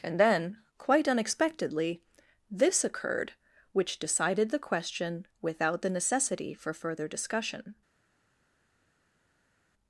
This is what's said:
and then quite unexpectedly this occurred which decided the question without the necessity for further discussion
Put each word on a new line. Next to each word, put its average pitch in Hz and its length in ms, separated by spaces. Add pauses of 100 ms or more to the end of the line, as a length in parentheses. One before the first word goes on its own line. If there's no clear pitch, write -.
and 170 160
then 196 420 (160)
quite 294 300
unexpectedly 185 960 (460)
this 247 340
occurred - 500 (400)
which 185 260
decided 190 500
the 294 100
question 170 680 (160)
without 160 400
the 190 80
necessity 196 680
for 160 180
further 160 340
discussion - 680 (2250)